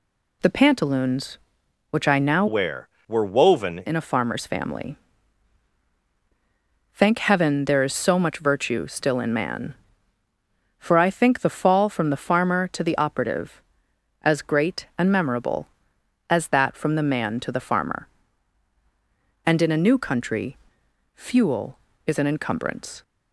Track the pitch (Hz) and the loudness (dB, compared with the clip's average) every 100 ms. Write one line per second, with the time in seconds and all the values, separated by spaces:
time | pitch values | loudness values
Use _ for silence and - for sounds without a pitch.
0 | _ _ _ _ 190 - 285 269 147 135 | _ _ _ _ -2 4 4 4 0 0
1 | 131 131 - - _ _ _ _ _ 156 | 0 -2 -6 -16 _ _ _ _ _ -2
2 | 151 139 139 160 208 107 87 65 - _ | 2 2 2 2 2 0 -2 -4 -16 _
3 | - 113 101 107 180 160 98 85 92 160 | -4 -2 2 6 6 6 0 -6 -4 -6
4 | - 131 120 - - - - 62 - 151 | -2 -2 0 -4 -6 -6 -4 -6 -10 -14
5 | _ _ _ _ _ _ _ _ _ _ | _ _ _ _ _ _ _ _ _ _
6 | _ _ _ _ _ _ _ _ _ - | _ _ _ _ _ _ _ _ _ 2
7 | 202 226 - 190 160 143 139 143 135 - | 2 2 0 2 2 0 0 0 0 0
8 | - 180 170 - 143 143 - 117 71 - | 0 2 0 0 -2 -2 -2 -4 -6 -4
9 | 143 127 117 117 78 60 - - _ _ | -2 -2 -2 -4 -4 -8 -10 -14 _ _
10 | _ _ _ _ _ _ _ _ - 170 | _ _ _ _ _ _ _ _ 2 4
11 | 180 - 247 247 165 - 190 185 208 - | 4 2 2 2 -2 2 4 4 2 0
12 | 156 139 - 175 180 180 185 - 170 - | -2 -2 0 2 2 0 -2 -4 -4 0
13 | 151 - 117 78 - - _ _ _ _ | -2 -2 -4 -4 -8 -16 _ _ _ _
14 | _ _ 156 151 - 147 160 - - - | _ _ 0 0 0 0 0 -4 -12 -2
15 | 185 196 147 120 - - - _ _ _ | 2 2 0 -2 -4 -6 -8 _ _ _
16 | _ _ _ 170 - 139 135 - 151 156 | _ _ _ -2 2 0 0 -2 -2 0
17 | 151 127 110 117 - 127 - 107 73 - | 0 0 -2 -4 -6 -6 -2 -2 -2 -8
18 | - _ _ _ _ _ _ _ _ _ | -12 _ _ _ _ _ _ _ _ _
19 | _ _ _ _ - 165 165 156 190 262 | _ _ _ _ 0 2 2 2 2 2
20 | - 123 - 110 110 - _ _ _ _ | 0 -4 -2 -4 -6 -10 _ _ _ _
21 | _ _ - 254 196 113 101 - _ _ | _ _ -2 0 2 0 -6 -14 _ _
22 | - 151 143 151 - 92 - - - - | -4 -2 -2 -2 -2 -2 -4 -8 -14 -18
23 | _ _ _ | _ _ _